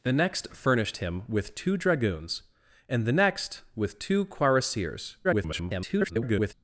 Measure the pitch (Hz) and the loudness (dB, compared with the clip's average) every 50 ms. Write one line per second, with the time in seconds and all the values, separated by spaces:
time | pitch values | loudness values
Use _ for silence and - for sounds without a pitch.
0 | _ 127 127 143 170 185 - - - - - - - 135 127 117 107 - - - | _ 2 2 2 2 2 0 -4 -6 -6 -14 -2 2 2 2 4 2 -2 -4 -4
1 | - 85 85 92 107 - 113 104 95 - - - - 180 196 190 - 185 170 139 | -4 -4 -4 -4 -6 -2 -2 -2 -2 -2 -10 -4 -2 -2 -2 2 2 2 2 4
2 | 117 104 87 78 80 82 - - - _ _ _ _ _ _ _ _ - 131 117 | 2 0 0 -2 -6 -8 -10 -10 -10 _ _ _ _ _ _ _ _ -2 -2 0
3 | 110 113 127 175 202 196 185 - - - - - - - _ 113 104 98 - - | 2 2 4 4 4 2 2 -2 -6 -6 -8 -10 -14 -12 _ -2 -2 -2 -2 -8
4 | - - 190 202 196 190 - - 147 135 131 131 127 - - 113 90 78 - - | -2 0 2 2 2 -2 -2 2 4 4 4 4 2 2 -2 -2 -4 -4 -6 -8
5 | - - - _ - 185 135 104 90 78 - - 87 90 95 92 90 - - 202 | -12 -12 -14 _ 0 2 2 2 0 0 -4 -4 -4 -4 -4 -4 -4 -2 0 0
6 | 226 - 165 - 147 120 107 98 107 95 - _ | 0 0 0 -2 0 2 2 2 2 0 -2 _